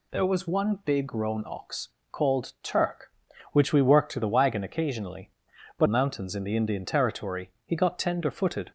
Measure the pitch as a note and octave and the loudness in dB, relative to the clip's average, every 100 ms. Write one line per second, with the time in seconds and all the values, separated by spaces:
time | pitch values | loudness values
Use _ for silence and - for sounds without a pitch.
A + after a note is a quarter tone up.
0 | _ G3 F#3+ F#3 F3 F#3+ G#3 G3+ - C#3+ | _ -2 0 0 -2 -2 0 -2 0 0
1 | C3+ A2+ G#2+ A2 G#2 - - - - _ | 0 -2 -2 -2 -6 -10 -10 -12 -12 _
2 | _ - C#3+ C3+ B2 _ - - - - | _ -2 0 0 -4 _ -4 0 0 -4
3 | - _ _ - - D3 C#3 D3 C3 D3 | -20 _ _ -20 0 2 4 4 8 6
4 | - - G#2+ A#2 C#3 A2+ F#2+ - D#3+ A#2 | 4 -4 0 2 2 0 -4 -4 -4 -4
5 | G2 F2 - _ _ - - - G#2+ A2+ | -8 -10 -16 _ _ -20 -20 0 2 4
6 | C#3 - F#2 G2 G2 A2+ G#2+ G2+ F#2+ D3 | 0 -2 -6 -4 -2 0 0 -2 -2 0
7 | A#2+ - G2+ F#2 F#2 _ _ D#3+ F3+ - | 0 -2 -6 -6 -8 _ _ 0 0 0
8 | F3 F3 D3+ - F#3 - F#2 | -4 -2 -4 -2 -4 -2 -6